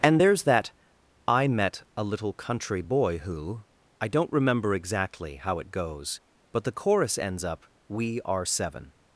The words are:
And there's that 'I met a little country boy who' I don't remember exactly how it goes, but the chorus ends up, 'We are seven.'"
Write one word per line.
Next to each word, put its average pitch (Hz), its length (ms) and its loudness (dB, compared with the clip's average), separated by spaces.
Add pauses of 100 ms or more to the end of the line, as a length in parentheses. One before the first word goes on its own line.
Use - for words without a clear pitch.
And 160 180 8
there's 196 240 6
that 120 280 4 (560)
'I 127 200 4
met 107 360 0 (140)
a 107 60 -4
little 104 300 -4
country 107 480 -4
boy 87 400 0
who' 87 440 -8 (360)
I 110 80 -2
don't 151 240 0
remember 123 420 2
exactly 87 640 -4
how 90 240 -4
it 95 120 -12
goes, 78 480 -6 (320)
but 113 120 -4
the 123 80 -2
chorus 196 460 0
ends 92 260 -4
up, 82 220 -6 (220)
'We 113 340 -4
are 92 240 -2
seven.'" - 480 -6 (220)